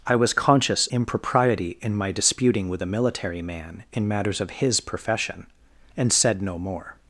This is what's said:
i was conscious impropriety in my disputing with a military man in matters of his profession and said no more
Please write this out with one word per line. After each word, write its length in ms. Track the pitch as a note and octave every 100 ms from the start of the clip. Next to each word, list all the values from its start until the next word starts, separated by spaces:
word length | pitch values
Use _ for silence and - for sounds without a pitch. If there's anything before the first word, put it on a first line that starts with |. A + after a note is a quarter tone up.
| -
i 80 |
was 180 | A#2+ A#2+
conscious 540 | - - C#3 B2 G2+ -
impropriety 840 | B2 A2+ A2 - B2+ B2 G2 F2 -
in 140 | A#2
my 160 | G#2 G2
disputing 560 | F#2+ - - B2 G#2+ F#2
with 140 | F2+
a 100 | F2+
military 500 | G#2 B2 - F#2 F2
man 440 | F2 E2+ E2 F2+ -
in 140 | A#2+ G#2
matters 340 | G#2 G2+ F#2+
of 180 | F#2+ -
his 220 | C3+ A2+
profession 640 | - - - A2 - - - _ _ _ -
and 160 | - B2
said 320 | - A#2+ G2
no 160 | G2 F2
more 380 | F#2+ F2+ - -